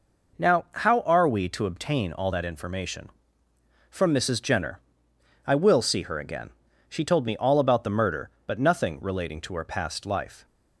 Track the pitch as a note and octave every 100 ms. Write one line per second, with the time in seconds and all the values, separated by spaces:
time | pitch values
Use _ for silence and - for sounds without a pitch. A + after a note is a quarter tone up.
0 | _ _ _ - E3+ F3 - - G#3+ A#3+
1 | - E3+ E3 G#2+ F2+ - G#2 F2 - C#3+
2 | F#2 - F#2+ F2+ E2+ E2 F2+ F#2+ F2+ -
3 | - _ _ _ _ _ _ _ _ -
4 | F#3 C#3 - A#2+ - A2+ D2 - _ _
5 | _ _ _ _ - C#3+ G3+ D3+ - G#2
6 | D#2+ D#2 C#2+ C#2 A1+ _ _ _ _ -
7 | D#3 E3+ A#2 G#2 B2 D3 C3 A#2+ G#2+ G#2
8 | G#2+ C#2+ - _ - G#2+ C#3+ F3 G2 C#2+
9 | G2 F#2+ E2+ D#2 - F2 D#2 G2 D#2 -
10 | G2 F#2+ C2 - _ _ _ _